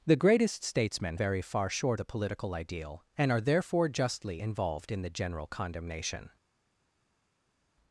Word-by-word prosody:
The 160 - +10
greatest 215 - +6
statesmen 100 -7 0
very 95 +1 0
far 95 +3 -1
short 120 -3 +1
the 100 - -5
political 105 -4 -4
ideal, 80 -2 -8
and 140 -4 +4
are 115 - +3
therefore 170 - +3
justly 115 - -2
involved 105 -6 -3
in 100 -4 -3
the 90 - -5
general 85 -3 -5
condemnation. 85 -2 -6
100 Hz, 135 wpm, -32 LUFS, 85-125 Hz, -, The